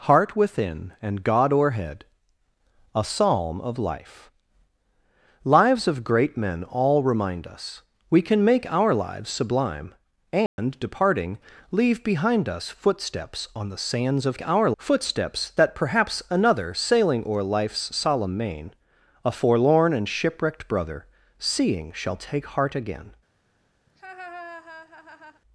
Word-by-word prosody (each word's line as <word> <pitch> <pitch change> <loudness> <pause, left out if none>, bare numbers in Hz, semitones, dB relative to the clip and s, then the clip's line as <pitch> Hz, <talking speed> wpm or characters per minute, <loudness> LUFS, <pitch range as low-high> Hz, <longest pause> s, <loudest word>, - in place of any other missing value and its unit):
Heart 155 +10 +5
within, 100 - -1
and 100 -3 -6
God 120 +6 +4
o'erhead! 120 - 0 0.9
A - - +1
PSALM 85 +2 0
OF 120 0 -6
LIFE. 110 -5 -7 1.1
Lives 215 - +6
of 145 -9 0
great 115 +5 +2
men 95 -7 -4
all 135 +7 +2
remind 100 -10 -1
us - - -12 0.3
We 170 +3 +6
can 210 +4 +3
make 245 +3 +4
our 205 +6 +2
lives 110 +1 -5
sublime, 120 - -3 0.4
And, 130 +6 -1
departing, 185 - 0 0.3
leave 230 +4 +1
behind 215 0 +1
us 85 -1 -7
Footsteps - - -3
on 105 -2 -7
the 95 - -12
sands 130 +6 -1
of 130 -2 -2
our; 215 +2 +2
Footsteps, 275 -2 -1
that - - +3
perhaps - - +1
another, 210 +6 +2
Sailing 190 - +2
o'er 105 -1 -2
life's 105 +2 -2
solemn 115 - 0
main, 95 -9 -7 0.5
A - - +1
forlorn 150 +8 +4
and 105 -7 -2
shipwrecked 160 +5 -2
brother, 85 - -4 0.3
Seeing, 80 +1 -1
shall - - -5
take 145 -1 -6
heart 140 0 -2
again. 130 -5 -8
130 Hz, 120 wpm, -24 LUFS, 105-170 Hz, 1.1 s, Lives